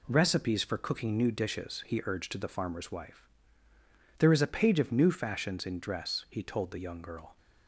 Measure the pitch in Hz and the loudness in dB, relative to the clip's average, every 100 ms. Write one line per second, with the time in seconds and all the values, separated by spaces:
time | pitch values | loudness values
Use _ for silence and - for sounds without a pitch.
0 | - 131 175 165 - 107 - 107 - 139 | 2 2 4 2 2 -2 0 -4 -4 -4
1 | 113 107 120 107 107 - 85 - - 113 | 0 2 2 2 -4 -4 -8 -12 -4 -4
2 | - 92 - 104 95 - 90 85 - 90 | -2 -6 -6 -6 -6 -4 -4 -6 -8 -10
3 | 78 - _ _ _ _ _ - _ _ | -10 -20 _ _ _ _ _ -20 _ _
4 | _ _ 160 156 143 - 226 165 131 117 | _ _ 6 6 2 4 4 4 4 6
5 | 175 175 113 98 - 92 98 90 104 87 | 6 4 -6 -4 -6 -6 -6 -6 -4 -4
6 | - - - 113 - 110 90 92 90 85 | -4 -8 -6 -8 -4 -4 -4 -6 -8 -8
7 | 85 82 80 - _ _ | -10 -12 -14 -20 _ _